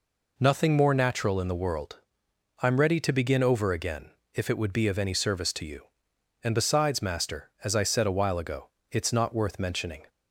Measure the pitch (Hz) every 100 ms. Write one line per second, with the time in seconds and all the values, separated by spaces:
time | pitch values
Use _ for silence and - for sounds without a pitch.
0 | _ _ _ _ 131 139 160 147 143 135
1 | 127 - 107 95 90 87 92 78 73 -
2 | _ _ _ _ _ _ 127 127 156 165
3 | - 135 127 131 127 120 104 87 87 73
4 | - _ _ - - 120 107 113 107 98
5 | 98 92 107 92 85 - 78 71 - _
6 | _ _ _ _ 117 110 - 151 151 127
7 | 98 85 - 76 - _ 107 104 98 -
8 | 104 92 101 87 85 69 - _ _ 113
9 | - 120 117 117 104 - 92 90 92 73
10 | - _ _